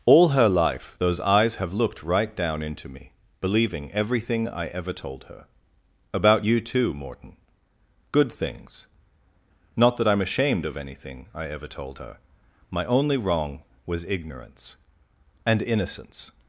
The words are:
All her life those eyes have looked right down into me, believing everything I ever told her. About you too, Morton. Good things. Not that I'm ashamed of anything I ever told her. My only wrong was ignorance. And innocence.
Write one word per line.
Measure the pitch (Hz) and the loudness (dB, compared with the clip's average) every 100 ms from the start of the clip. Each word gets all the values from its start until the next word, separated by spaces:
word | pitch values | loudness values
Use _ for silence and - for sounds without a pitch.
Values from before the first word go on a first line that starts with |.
All | - 151 175 | 8 8 8
her | 139 110 | 6 4
life | 90 80 67 - - | 4 2 -2 -12 -2
those | 90 85 | 0 2
eyes | 92 101 113 - | 2 4 4 0
have | 90 | -4
looked | 101 117 - | 0 -2 -2
right | 80 92 110 | -2 0 0
down | - 85 78 | -4 -4 -2
into | 78 76 69 | -6 -8 -12
me, | 67 - _ _ _ | -14 -18 _ _ _
believing | 92 110 113 80 71 | 0 2 0 -2 -4
everything | 90 107 123 107 113 113 | -4 0 -2 0 -2 -2
I | - 85 | -4 -6
ever | 90 90 | -6 -6
told | 87 71 67 | -6 -8 -10
her. | - 50 - _ _ _ _ _ _ | -14 -20 -20 _ _ _ _ _ _
About | 95 104 107 | 2 4 4
you | 101 117 | 4 2
too, | 107 127 113 | 2 0 0
Morton. | 71 67 - - - _ _ _ _ _ _ _ | -2 -10 -12 -16 -20 _ _ _ _ _ _ _
Good | 151 139 | 2 2
things. | - 80 55 53 - - _ _ _ _ _ _ _ _ | -2 -6 -6 -16 -20 -20 _ _ _ _ _ _ _ _
Not | - 120 123 | 2 2 4
that | 107 | 2
I'm | 101 | 2
ashamed | 95 - 143 101 76 | 0 0 0 0 -4
of | 71 | -8
anything | 69 67 69 65 - | -12 -12 -14 -14 -14
I | 80 80 | -10 -8
ever | 76 73 | -8 -10
told | - 67 67 | -10 -12 -12
her. | 60 52 _ _ _ _ _ | -16 -16 _ _ _ _ _
My | 87 85 | -4 0
only | 127 147 139 | 2 2 0
wrong | 98 85 73 71 _ _ - | 0 0 -2 -8 _ _ -6
was | 85 | -6
ignorance. | 85 95 78 65 53 - - - _ _ _ _ _ _ - | -2 -6 -6 -14 -16 -16 -16 -16 _ _ _ _ _ _ 0
And | 110 | 0
innocence. | 110 110 87 - - - - _ | 2 0 0 -4 -10 -16 -16 _